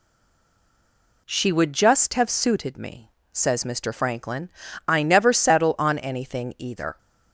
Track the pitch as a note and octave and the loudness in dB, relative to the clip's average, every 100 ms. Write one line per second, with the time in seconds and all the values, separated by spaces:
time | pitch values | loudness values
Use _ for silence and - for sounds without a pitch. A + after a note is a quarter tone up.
0 | _ _ _ _ _ _ _ _ _ _ | _ _ _ _ _ _ _ _ _ _
1 | _ _ - - G3+ E3 D#3+ C#3 G#3 C4+ | _ _ -8 -2 0 2 0 4 4 4
2 | - B3 A#3 - B3 G#3 C3+ B2 A2 - | 0 0 -2 0 0 0 -4 -10 -14 -14
3 | A2+ _ _ - C#3+ B2 B2 A#2+ A2+ - | -20 _ _ -4 -2 0 -4 -6 -6 -2
4 | B2+ A#2 - B2+ F3+ - - - - D#3+ | -4 -4 -6 -8 -8 -16 -18 -10 -2 0
5 | D3+ F#3 A#3 A#3+ - D#3+ D#3+ - D3+ D3+ | 6 6 6 2 4 4 4 2 0 -2
6 | C3+ B2+ C3 B2+ B2 - B2 A#2 D2+ - | -6 -8 -6 -6 -8 -8 -12 -8 -10 -10
7 | _ _ _ | _ _ _